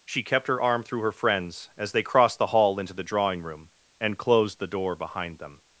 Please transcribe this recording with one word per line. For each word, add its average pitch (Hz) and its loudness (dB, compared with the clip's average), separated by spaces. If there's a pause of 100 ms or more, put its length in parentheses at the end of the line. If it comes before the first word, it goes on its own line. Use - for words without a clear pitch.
She - -6
kept 131 0
her 127 -2
arm 120 2
through 117 -6
her 110 0
friend's 98 -2
as 104 -6
they 110 0
crossed 120 4
the 104 0
hall 104 4
into 95 -8
the 92 -8
drawing 98 0
room, 80 -12 (300)
and 107 -4
closed 110 2
the 98 -8
door 92 -4
behind 80 -10
them. 73 -18 (180)